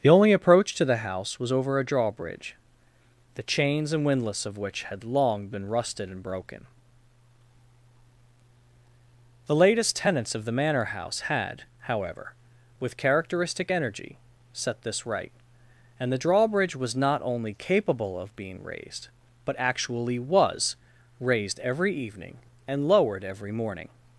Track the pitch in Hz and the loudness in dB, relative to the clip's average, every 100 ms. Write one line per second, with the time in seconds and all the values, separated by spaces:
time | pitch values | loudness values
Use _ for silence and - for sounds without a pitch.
0 | 143 180 214 196 - 180 202 - 147 117 | 10 10 8 6 8 6 6 -2 0 0
1 | 104 92 - - 123 131 131 135 131 139 | 0 -6 -6 -6 0 0 2 -2 0 0
2 | 110 101 82 - - - _ _ _ _ | 0 -2 -10 -10 -14 -18 _ _ _ _
3 | _ _ _ - - - 143 147 151 160 | _ _ _ -12 -4 0 2 0 -2 0
4 | 147 135 113 101 107 101 101 - - 98 | 2 2 0 -4 -8 -6 -6 -8 -10 -10
5 | 113 135 131 104 98 101 98 117 117 - | -2 2 2 0 -6 -8 -4 -4 -4 -8
6 | 95 92 92 95 - - - _ _ _ | -10 -8 -8 -8 -10 -18 -20 _ _ _
7 | _ _ _ _ _ _ _ _ _ _ | _ _ _ _ _ _ _ _ _ _
8 | - _ _ _ _ _ _ _ _ _ | -20 _ _ _ _ _ _ _ _ _
9 | _ _ - _ - 151 185 226 214 - | _ _ -20 _ 0 6 6 6 0 0
10 | 202 156 104 113 110 120 151 143 107 98 | 0 0 -2 -6 -2 0 2 0 -2 -6
11 | 85 - - 139 98 - - _ - 113 | -8 -8 -4 -2 -2 -8 -18 _ -4 -4
12 | 90 - - _ - - _ _ 127 - | -4 -8 -16 _ -20 -20 _ _ -8 0
13 | 135 147 160 175 175 - 180 180 127 - | 2 2 2 -2 -2 -4 -2 0 -2 -6
14 | - - - _ _ - - 113 113 - | -16 -18 -20 _ _ -6 -6 -4 -6 -6
15 | 117 101 87 - _ - - - - - | -4 -6 -6 -16 _ -20 -20 -20 -20 -6
16 | 127 131 156 196 220 202 185 135 127 127 | -2 0 2 4 4 2 0 -2 -4 0
17 | 139 143 - 120 110 101 - 190 214 127 | 2 2 -2 -2 -4 -8 0 2 2 -2
18 | 101 90 98 - 95 92 92 50 - - | -2 -4 -10 -12 -12 -12 -12 -12 -12 -16
19 | - _ _ _ - 135 127 123 - 120 | -16 _ _ _ -8 0 0 0 -4 -4
20 | 120 120 127 185 117 - - - _ _ | -2 -4 2 4 4 2 -4 -6 _ _
21 | _ _ 123 117 101 - 127 139 196 165 | _ _ 2 2 0 -4 -4 0 -2 -2
22 | 117 104 87 - - - - 143 143 202 | -8 -10 -16 -16 -20 -18 -6 -2 4 4
23 | 131 95 95 98 101 110 113 87 80 - | 4 -2 -8 -8 -8 -4 -4 -6 -12 -20
24 | _ | _